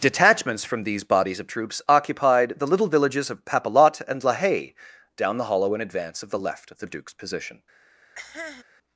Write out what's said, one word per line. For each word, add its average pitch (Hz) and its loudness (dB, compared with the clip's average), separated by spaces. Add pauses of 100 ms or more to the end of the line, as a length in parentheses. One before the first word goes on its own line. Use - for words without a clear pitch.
Detachments 139 2
from 113 -6
these 104 -4
bodies 95 0
of 95 -10
troops 113 -8
occupied 143 2
the 143 -4
little 190 0
villages 143 0
of 113 -14
Papelotte 135 4
and 131 -6
La 127 2
Haye, 113 -2 (420)
down 104 -2
the 123 -4
hollow 101 0
in 110 -6
advance 87 -8
of - -12
the 104 -4
left 90 -8
of - -20
the 104 -10
Duke's 78 -14
position. 85 -12 (1300)